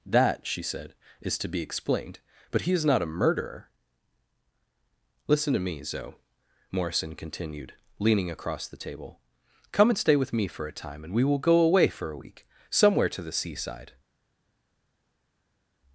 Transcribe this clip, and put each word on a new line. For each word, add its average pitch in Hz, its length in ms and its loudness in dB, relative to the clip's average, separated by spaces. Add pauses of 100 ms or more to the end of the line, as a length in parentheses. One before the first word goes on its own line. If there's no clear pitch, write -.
"That," 110 420 2
she - 160 -6
said, 76 320 -8 (260)
"is - 160 -2
to - 100 -6
be 85 140 -2
explained. 85 580 -4 (300)
But 101 140 0
he 170 80 0
is 165 140 0
not 123 180 4
a 80 120 -4
murderer." 98 540 -2 (1600)
"Listen 147 260 2
to 110 60 2
me, 85 240 -4
Zoe," 67 320 -8 (560)
Morrison 87 440 -4
continued, 78 600 -10 (240)
leaning 104 320 2
across 82 360 -8
the - 100 -16
table. 71 440 -12 (520)
"Come 220 180 6
and 240 100 2
stay 147 180 4
with 135 180 0
me 107 140 0
for 78 200 -6
a 76 100 -12
time 76 260 -10
and 85 100 -8
we 123 100 4
will 143 140 2
go 170 220 6
away 165 280 6
for 85 240 -4
a 76 80 -8
week, - 280 -16 (240)
somewhere 160 400 4
to - 120 -8
the 80 100 -8
seaside. 60 600 -8 (2000)